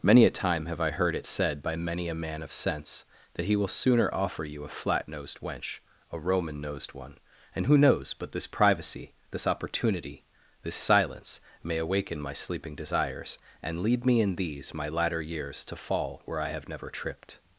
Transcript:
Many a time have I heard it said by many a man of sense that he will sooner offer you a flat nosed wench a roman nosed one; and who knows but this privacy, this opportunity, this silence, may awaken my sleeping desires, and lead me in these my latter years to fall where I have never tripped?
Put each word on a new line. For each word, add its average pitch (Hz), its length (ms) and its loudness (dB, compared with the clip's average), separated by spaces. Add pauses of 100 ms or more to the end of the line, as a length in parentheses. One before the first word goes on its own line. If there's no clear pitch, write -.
Many 110 220 10
a 95 60 6
time 85 340 0
have 80 160 -4
I 80 80 2
heard 82 260 0
it 76 120 -4
said 76 360 0
by 82 140 -2
many 85 320 -4
a 82 60 -4
man 80 280 -6
of 78 120 -8
sense - 500 -2 (300)
that 85 100 -4
he 104 120 2
will 101 120 2
sooner 117 460 4
offer 92 320 -2
you 73 180 -8
a 73 60 -10
flat 80 400 -2
nosed 76 320 -6
wench 76 380 -8 (300)
a 85 80 -6
roman 80 440 0
nosed 73 320 -6
one; 67 240 -12 (360)
and 95 120 -2
who 143 160 6
knows 120 340 4
but - 180 -8
this 90 140 -2
privacy, - 680 2 (180)
this - 160 0
opportunity, 87 760 -2 (380)
this 82 140 -4
silence, 87 680 0 (220)
may 82 160 -2
awaken 85 420 -2
my 71 120 -6
sleeping 76 420 -4
desires, 76 640 -2 (240)
and 82 180 -4
lead 120 240 2
me 120 160 6
in 98 140 2
these 78 400 -4
my 76 120 -4
latter 82 360 0
years 76 420 -6
to - 100 -8
fall 73 520 -4
where 80 140 -2
I 76 80 -2
have 76 200 -6
never 71 220 -8
tripped? - 500 -8 (200)